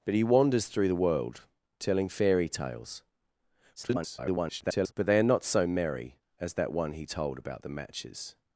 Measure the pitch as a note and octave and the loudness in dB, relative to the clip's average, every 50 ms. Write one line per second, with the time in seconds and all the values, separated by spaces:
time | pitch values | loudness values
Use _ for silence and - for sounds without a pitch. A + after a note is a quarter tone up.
0 | _ - G2+ G#2+ A2+ A2+ B2 C3 C#3 C#3+ B2+ A#2 G#2+ - - A2 G2 F#2 F2+ F2 | _ 2 2 2 4 6 6 6 6 4 4 2 0 0 0 0 2 2 2 2
1 | F#2 F2 D#2+ C#2+ A#1+ A#1+ A#1+ - - _ _ _ _ _ _ _ - G#2 F#2+ F#2+ | 2 2 2 0 -2 -4 -8 -14 -20 _ _ _ _ _ _ _ -2 0 0 0
2 | G2 F#2 - - G#2 G2 F#2+ F2+ F2 D#2 - - C#2+ C2 A#1+ A1+ A1+ - - - | 0 -2 -2 2 4 4 4 4 2 0 -2 -4 -4 -6 -8 -10 -12 -12 -14 -14
3 | _ _ _ _ _ _ _ _ _ _ _ _ _ _ _ - - - B2 E2+ | _ _ _ _ _ _ _ _ _ _ _ _ _ _ _ -8 -4 -2 -2 -2
4 | E2 - - - - - F#2 F2+ F2 D#2+ - - - F#2 - G2+ F#2 - _ - | -2 -6 -10 -6 -4 -2 0 0 -2 -2 -4 -4 -4 -2 0 0 -2 -2 _ -2
5 | G2 F2+ G#2 G#2+ A2 A#2+ B2+ F#2+ - - - G#2+ F2+ F2 F2+ F2+ F2 D#2 C#2 B1 | 2 4 4 6 6 6 4 4 2 2 2 2 2 2 2 0 0 -2 -2 -6
6 | A#1 B1+ - _ _ _ _ _ F2 F2 - - E2 A#1 D2+ E2+ E2 D2+ D2+ D#2+ | -8 -12 -14 _ _ _ _ _ -8 -6 -2 -2 -2 -2 -2 -2 -2 -4 -4 -8
7 | D2+ - - F2 D#2 C#2+ C2 B1+ - C#2 C2 - - C#2+ C#2+ D2 C#2 - - - | -10 -8 -6 -4 -4 -4 -6 -6 -10 -12 -12 -10 -10 -10 -8 -8 -10 -10 -12 -14
8 | - B1 - - - - - _ _ _ _ | -14 -12 -14 -14 -14 -14 -16 _ _ _ _